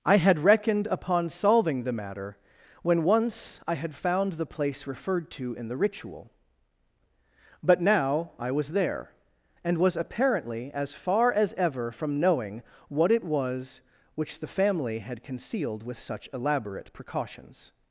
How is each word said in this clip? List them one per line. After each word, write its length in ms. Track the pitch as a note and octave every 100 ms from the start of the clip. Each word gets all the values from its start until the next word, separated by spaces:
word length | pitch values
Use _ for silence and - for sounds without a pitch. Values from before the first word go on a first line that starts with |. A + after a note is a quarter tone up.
I 140 | - G3
had 220 | F3+ E3+
reckoned 480 | E3+ G#3+ - G#3 G3
upon 420 | F#3 - F3 E3+
solving 540 | - G3+ A#3 E3+ C3
the 100 | B2
matter 440 | A#2 G2+ G2 G2 - _ _ - -
when 220 | E3+ E3+
once 560 | D#3+ A3 A#3 - - - -
I 80 |
had 180 | D#3 D#3+
found 400 | C#3 F3+ F3+ G3
the 140 | D#3+ D#3
place 400 | - C#3+ C#3 -
referred 420 | C3 - F3+ D#3+
to 220 | - B2
in 140 | A#2 A2+
the 100 | C3
Ritual; 540 | G3+ - G2+ D#2 G#2+ _ _ _ _ _ _ _ _ _ _ _ - _
but 180 | D3+ F3+
now 520 | F3+ G#3 C3+ D3 E3+ -
I 120 | B2
was 180 | C#3 C3+
there, 420 | F3+ D#3 D2+ B1 _ _ _ _ _
and 140 | E3+ E3+
was 180 | F#3
apparently 760 | E3 E3 - C4+ G3 A#2+ A2+ C3
as 220 | C#3+ C#3+
far 360 | - - G#3 A#3+
as 220 | G#3+ G3+
ever 380 | - F3 C3 A#2+
from 280 | - D3+ C#3+
knowing 440 | F3+ D3 G#2+ G2+ - - _
what 240 | C#3+ F3
it 120 | A3+
was 580 | F#3+ D3+ B2+ B2+ C3 - _ _ _
which 240 | - D3+ -
the 80 | D3
family 520 | - G3+ F#3 B2 A2
had 220 | G#2 B2
concealed 600 | - B2+ - A3 C3+ A2
with 160 | A2+ B2
such 280 | - G#2+ -
elaborate 580 | B2+ C3+ D3 G#2 F#2+ -
precautions. 800 | - - D#3 A2+ - - - - _ _